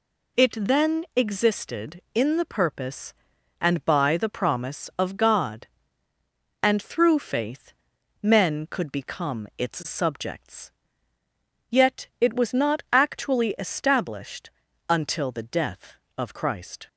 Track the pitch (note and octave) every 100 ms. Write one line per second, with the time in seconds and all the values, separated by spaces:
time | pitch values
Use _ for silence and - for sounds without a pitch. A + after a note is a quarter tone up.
0 | _ _ _ - B3+ A3+ G3+ C#4 D#4 D#4+
1 | E4+ - A3 G3+ A#3 - - A2+ A#2+ F3+
2 | _ - C#4+ E4 E4+ - E3 - C3 -
3 | - _ _ _ _ _ E3+ F3 - D3
4 | C#3 E3+ A3 - F3 B2 B2 - - -
5 | F#3 G3 A3 G#3 B2 A2+ - _ _ _
6 | _ _ _ _ _ _ G#3+ G#3 - -
7 | E4+ D4+ - B2+ A2 C3+ - _ _ _
8 | _ _ G#3 A3 F3 D3+ D#3 - D#3 C#3+
9 | - - E3 A#2 G#2 - B2 - - -
10 | E3+ C#3 - - _ - - _ _ _
11 | _ _ _ _ _ _ _ B3 C4 -
12 | - _ A#3+ A#3+ A#3 B3 D4 D4+ - B3
13 | D4 - - B3+ A#3 - F#3+ - C4+ C4+
14 | D3+ G#2 F2+ - - _ _ _ - E3
15 | D3 - C3+ B2 C3+ E3+ C3+ - - -
16 | _ - B2 - D3+ G2+ F2+ - -